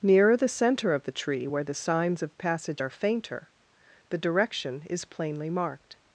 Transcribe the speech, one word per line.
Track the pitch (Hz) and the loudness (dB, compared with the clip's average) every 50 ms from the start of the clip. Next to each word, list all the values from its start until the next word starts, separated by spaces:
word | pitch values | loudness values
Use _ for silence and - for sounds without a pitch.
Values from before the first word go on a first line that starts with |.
| - | 6
Nearer | 196 190 190 202 214 240 | 8 8 8 8 6 6
the | 240 269 | 4 2
center | 247 - - 240 240 269 247 - 190 151 | -2 0 2 2 2 2 2 0 0 0
of | 135 - | 0 -2
the | - | -6
tree, | - - - 151 139 127 123 | -8 -6 -4 -4 -4 -4 -4
where | 139 147 143 147 | -2 -2 -4 -4
the | 147 147 | -4 -6
signs | - - - 165 165 170 175 175 165 | -4 -2 0 0 2 2 0 0 -2
of | 170 151 _ | -4 -8 _
passage | - - 175 165 160 - - 151 147 | -6 -4 -2 -2 -2 -4 -8 -6 -4
are | 135 | -6
fainter, | 131 - - - 208 226 233 - - 123 120 - _ _ _ _ _ _ _ _ _ - _ _ _ | -6 -4 -2 -2 0 0 -2 -4 -8 -12 -12 -12 _ _ _ _ _ _ _ _ _ -20 _ _ _
the | 180 | -6
direction | 170 - 170 165 185 214 240 - - - 139 123 143 156 | -2 -2 0 2 2 2 0 -2 -8 -8 -8 -8 -8 -8
is | - 180 175 - | -8 -8 -8 -8
plainly | _ - - 165 156 151 147 151 | _ -8 -6 -6 -4 -4 -6 -6
marked. | 160 170 180 175 156 135 - _ _ - _ _ _ | -4 -2 -2 -2 -4 -6 -10 _ _ -20 _ _ _